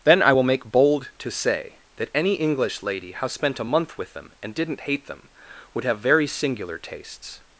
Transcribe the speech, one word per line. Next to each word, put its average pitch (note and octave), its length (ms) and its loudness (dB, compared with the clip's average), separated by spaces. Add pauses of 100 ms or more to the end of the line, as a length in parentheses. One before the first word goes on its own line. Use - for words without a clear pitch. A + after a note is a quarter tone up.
"Then F3+ 200 6
I C3+ 100 6
will C3 120 6
make C3 200 2
bold C3+ 540 4
to - 120 -8
say - 500 -4 (160)
that - 180 -4
any F3+ 220 0
English C#3 460 -2
lady F#2+ 300 -4
how C3 160 -6
spent C3+ 320 -4
a A2+ 60 -4
month D3+ 340 -2
with F2+ 160 -8
them - 300 -16
and G#2+ 120 -10
didn't D#3+ 280 -4
hate C#3 240 -6
them - 240 -16 (420)
would A#2+ 140 -4
have A2 140 0
very D3 260 4
singular G#2 500 -4
tastes. - 640 -16 (200)